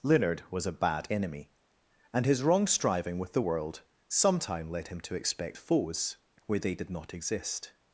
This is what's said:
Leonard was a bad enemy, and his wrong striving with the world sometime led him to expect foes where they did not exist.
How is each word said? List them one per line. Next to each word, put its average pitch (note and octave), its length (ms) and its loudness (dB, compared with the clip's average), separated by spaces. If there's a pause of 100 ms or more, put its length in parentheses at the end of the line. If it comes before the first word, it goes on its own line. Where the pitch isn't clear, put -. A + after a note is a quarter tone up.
Leonard A2+ 460 4
was F2+ 160 -4
a F#2 60 0
bad D#2+ 380 0
enemy, F2+ 420 -2 (600)
and B2 120 2
his C3 160 4
wrong F3+ 260 4
striving F2+ 520 0
with F2+ 140 -4
the C3 80 2
world E2 420 -2 (260)
sometime G2 640 0
led E2 200 -6
him F2 120 -8
to - 140 -6
expect - 420 -4
foes F#2 600 0 (300)
where G#2 120 0
they F#2 160 0
did E2+ 160 -8
not E2+ 240 -8
exist. - 600 -6 (200)